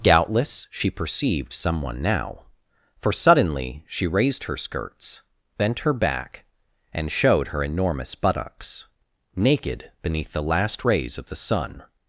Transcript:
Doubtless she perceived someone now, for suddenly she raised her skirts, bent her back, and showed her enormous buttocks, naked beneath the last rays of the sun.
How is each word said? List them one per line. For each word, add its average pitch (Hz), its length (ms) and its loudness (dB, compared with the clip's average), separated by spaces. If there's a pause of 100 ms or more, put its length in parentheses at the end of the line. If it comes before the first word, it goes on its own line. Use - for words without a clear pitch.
Doubtless 101 680 4
she - 180 -2
perceived 85 640 -2
someone 71 480 0
now, 80 440 -4 (520)
for - 140 0
suddenly 76 760 2
she - 200 -2
raised 110 380 0
her 67 120 -6
skirts, - 640 -4 (360)
bent 107 220 0
her 151 140 0
back, 80 500 -4 (500)
and 78 180 -4
showed 85 380 2
her 73 140 -2
enormous 76 520 -2
buttocks, - 720 -4 (480)
naked 104 560 0 (100)
beneath 78 320 -4
the 76 100 -2
last 85 420 0
rays 87 340 0
of - 80 -10
the - 100 -10
sun. - 480 -2 (240)